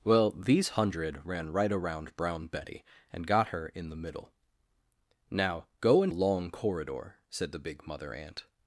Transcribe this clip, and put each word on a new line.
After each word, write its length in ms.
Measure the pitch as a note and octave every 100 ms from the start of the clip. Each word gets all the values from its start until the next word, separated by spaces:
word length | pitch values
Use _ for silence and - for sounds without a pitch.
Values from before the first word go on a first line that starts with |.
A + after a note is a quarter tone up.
Well, 280 | G#2+ A2+ G#2+
these 380 | - G2+ D#3 F#3
hundred 520 | - G#2 E2+ D#2+ C#2+
ran 300 | F2 F2+ D#2
right 180 | F2+ G#2
around 460 | G2 F2 D#2+ D#2+ -
Brown 300 | E2+ E2 D#2+
Betty, 360 | D2+ - - _ - _
and 140 | - E2+
got 220 | G#2+ A2
her 180 | E2+ D#2+
in 240 | - E2
the 100 | D#2+
middle. 300 | D#2+ - - _ _ _ _ _ _ _ _ _ _
"'Now, 380 | F#2+ F#2+ E2+ - _
go 220 | A#2 D#3+
and 100 | G2
long 380 | F2 F#2+ F#2+ F2
corridor,' 680 | - G#2+ E2+ C#2+ C2 - - _
said 220 | - E2+
the 80 | E2
big 260 | D#2+ D2
Mother 300 | - D2 D2
Ant." 300 | B1 D2+ - - _